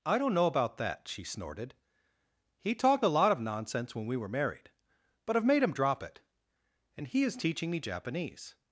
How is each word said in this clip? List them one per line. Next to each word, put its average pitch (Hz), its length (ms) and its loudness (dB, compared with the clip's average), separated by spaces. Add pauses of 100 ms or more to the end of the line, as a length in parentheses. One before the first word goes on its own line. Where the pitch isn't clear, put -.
"I 175 120 2
don't 262 160 2
know 175 140 4
about 135 300 0
that," 104 300 -4
she - 160 -10
snorted. 98 520 -10 (800)
"He 208 160 -4
talked 262 320 4
a 202 60 4
lot 165 220 6
of 123 100 0
nonsense 110 560 -4
when 110 100 -4
we 127 120 -2
were 107 100 -4
married, 120 420 -4 (560)
but 226 100 0
I've 220 100 2
made 277 180 6
him 180 100 0
drop 135 300 0
it, - 180 -16 (760)
and 143 120 -10
he 269 160 0
is 247 120 -2
teaching 165 340 -2
me 170 100 -2
Japanese." 123 760 -8 (160)